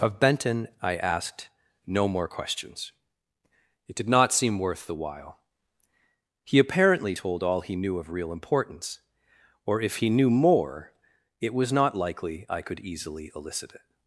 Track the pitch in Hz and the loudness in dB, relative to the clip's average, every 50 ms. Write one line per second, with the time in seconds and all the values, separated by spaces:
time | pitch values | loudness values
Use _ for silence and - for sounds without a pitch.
0 | - 110 101 - 139 135 147 139 - 123 117 117 113 - _ _ - 92 87 85 | 0 0 2 4 4 4 4 2 0 0 0 0 -2 -6 _ _ -2 -2 -2 0
1 | 87 90 85 87 - - - - - - _ _ _ _ _ _ _ - 92 101 | 0 0 0 -2 -4 -8 -12 -14 -20 -20 _ _ _ _ _ _ _ -2 0 2
2 | 101 98 92 90 85 - - - - - - - - - - - - - _ _ | 2 2 2 0 -2 -2 -4 -8 -6 -6 -6 -8 -8 -12 -12 -14 -14 -14 _ _
3 | _ _ _ _ _ _ _ _ _ _ _ _ _ _ _ _ _ - - - | _ _ _ _ _ _ _ _ _ _ _ _ _ _ _ _ _ -12 -8 -6
4 | 110 110 127 127 127 120 - - 131 113 104 95 95 92 85 - - - 85 78 | 0 4 6 6 6 6 4 0 2 2 0 0 0 -2 -2 -4 -6 -8 -6 -4
5 | 80 73 71 73 69 - - _ _ _ _ _ _ _ _ _ _ _ _ _ | -4 -6 -8 -10 -16 -18 -20 _ _ _ _ _ _ _ _ _ _ _ _ _
6 | _ _ _ _ _ _ _ _ _ - - 139 135 - - 180 190 196 185 - | _ _ _ _ _ _ _ _ _ 4 6 6 6 6 4 4 6 6 4 2
7 | - 101 92 - - 95 87 87 92 90 92 90 85 - 95 90 95 98 92 87 | 0 -4 -4 -4 -4 -4 -2 0 0 0 0 0 -2 -4 -4 -2 -2 -2 -2 -2
8 | 82 78 82 90 87 80 85 85 - - 151 135 117 - - 87 - - - - | -4 -6 -6 -6 -6 -6 -8 -10 -2 0 0 0 0 -2 -10 -12 -12 -12 -12 -14
9 | _ _ _ _ _ _ _ _ _ _ _ _ _ - 104 110 113 98 - - | _ _ _ _ _ _ _ _ _ _ _ _ _ -2 -2 0 0 -2 -2 0
10 | 117 110 113 127 135 127 117 127 151 175 175 117 78 67 67 76 80 - _ _ | 0 2 4 4 4 4 4 6 6 6 6 4 2 -2 -8 -14 -16 -18 _ _
11 | _ _ _ _ _ _ _ _ 113 113 117 127 127 123 135 139 139 139 - 98 | _ _ _ _ _ _ _ _ -6 -4 0 -2 0 2 2 2 2 2 0 -2
12 | 87 90 82 - - 85 80 82 98 - 90 85 80 - 90 - - 95 85 78 | -4 -4 -4 -6 -8 -8 -8 -10 -8 -8 -8 -6 -6 -8 -10 -10 -8 -10 -10 -10
13 | - 80 76 78 76 76 - 76 76 76 - - - - - - _ _ _ _ | -10 -10 -10 -12 -12 -12 -14 -12 -12 -10 -10 -10 -12 -12 -20 -20 _ _ _ _
14 | _ | _